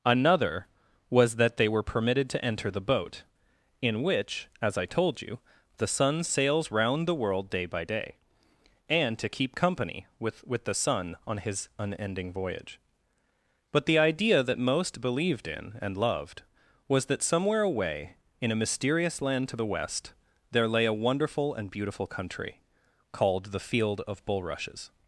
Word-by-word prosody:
Another 130 +9 +5 0.4
was 120 -2 +6
that 115 0 +4
they - - +6
were 110 0 +1
permitted 125 +5 +1
to - - -2
enter 110 -4 -2
the 100 0 -5
boat, 95 - -1 0.6
in 115 -3 +1
which, - - -1
as - - 0
I - - 0
told - - 0
you, - - -10 0.4
the - - -1
sun 140 +5 +2
sails 150 0 +2
round 120 +10 +2
the 175 - +2
world 95 - -1
day 90 -2 -2
by 85 - -5
day, - - -4 0.7
and 150 -8 +3
to 110 - -2
keep 135 +2 -3
company 180 0 -1
with - - -6
with - - -3
the - - -2
sun 90 -2 0
on 110 -2 -4
his 100 -2 -4
unending 100 -3 -6
voyage. 95 0 -7 0.9
But 150 0 +3
the 160 -1 +6
idea 160 +5 +6
that 125 -1 -1
most 130 +9 +1
believed 130 - 0
in 80 +7 -9
and 100 -2 -5
loved - - -2 0.4
was 135 -1 +2
that 140 - -1
somewhere 205 +6 +3
away 190 -4 -2 0.3
in 120 -2 +1
a 110 0 0
mysterious 160 +9 +1
land 130 -1 0
to 130 - -8
the 115 - -1
west, 100 -2 -4 0.4
there 115 -1 +4
lay 115 0 +4
a 110 - +3
wonderful 145 +6 0
and 110 -3 -7
beautiful 100 +1 -5
country, - - -8 0.5
called 95 +1 +1
the 100 -1 -5
Field 110 -3 0
of 100 -2 -9
Bulrushes. 100 -4 -5
120 Hz, 165 wpm, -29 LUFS, 105-145 Hz, 0.9 s, was